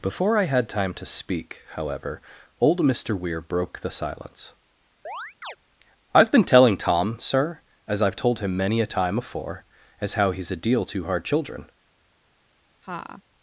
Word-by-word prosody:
Before 185 - 0
I 205 -3 +3
had 125 -7 +1
time 95 -4 -3
to - - -11
speak, - - -3
however, - - -7 0.4
old 170 +2 +3
Mister 125 -5 +1
Weir 90 -3 -5
broke 90 +3 -5
the - - -6
silence. - - -7 1.6
"I've - - +8
been - - +6
telling 125 -5 +7
Tom, 90 +6 0
sir, 150 +7 -1 0.3
as 105 0 -1
I've 100 -2 +1
told 120 -2 +1
him 100 -3 -3
many 100 +5 0
a - - -1
time 95 +2 -1
afore, 120 - -8 0.4
as 100 - 0
how 100 -3 +3
he's 95 0 -5
a 90 - -4
deal 115 +9 +1
too 95 -4 -6
hard 90 -2 -2
children." 150 0 -3
105 Hz, 150 wpm, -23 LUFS, 95-125 Hz, 1.6 s, I've